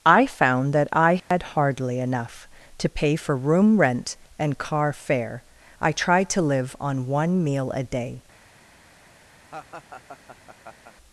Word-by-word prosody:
I 210 +10 +9
found 130 - +1
that 145 -1 +3
I 165 +2 +5
had 180 -1 -2
hardly 130 -4 -1
enough 125 -2 -6 0.3
to - - -1
pay 150 -1 0
for 150 -3 -3
room 185 +11 +4
rent 125 -7 +1 0.2
and 150 -3 -2
car 150 0 -2
fare, 120 -5 -4 0.4
I 160 - +3
tried 180 +4 +2
to 190 - +1
live 135 -3 -1
on 135 -2 -4
one 160 +6 0
meal 135 -3 -2
a 135 - -4
day. 125 0 -7
145 Hz, 130 wpm, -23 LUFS, 130-165 Hz, 0.4 s, I